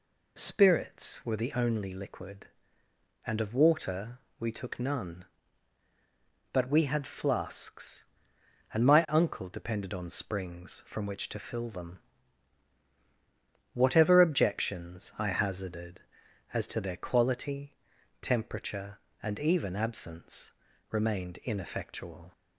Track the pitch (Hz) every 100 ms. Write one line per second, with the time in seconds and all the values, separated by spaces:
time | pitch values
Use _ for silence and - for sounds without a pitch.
0 | _ _ _ - - - 196 147 - -
1 | - - 123 107 117 127 120 110 98 92
2 | 98 - 92 101 - _ _ _ _ _
3 | _ _ - 110 104 120 160 160 - 92
4 | 110 123 _ _ 117 - 123 - 127 139
5 | 90 87 - _ _ _ _ _ _ _
6 | _ _ _ _ _ 135 127 151 143 151
7 | 139 - 143 110 82 - - - - -
8 | _ _ _ _ _ _ _ 113 123 151
9 | 160 156 170 - 92 101 - 107 95 92
10 | 87 - - 101 92 87 87 - - -
11 | 101 98 - 107 - 120 117 101 85 92
12 | _ _ _ _ _ _ _ _ _ _
13 | _ _ _ _ _ _ _ 120 127 160
14 | 160 180 175 143 110 - - 90 85 90
15 | - - 104 92 101 92 95 85 87 87
16 | _ _ _ _ _ 117 - 113 95 90
17 | - 123 120 123 - 139 143 _ _ _
18 | _ _ - 120 107 107 - 101 101 101
19 | _ _ 107 104 151 180 101 95 113 -
20 | 87 82 - - - _ _ _ _ 107
21 | 110 101 90 85 - 101 87 - - -
22 | 90 82 90 _ _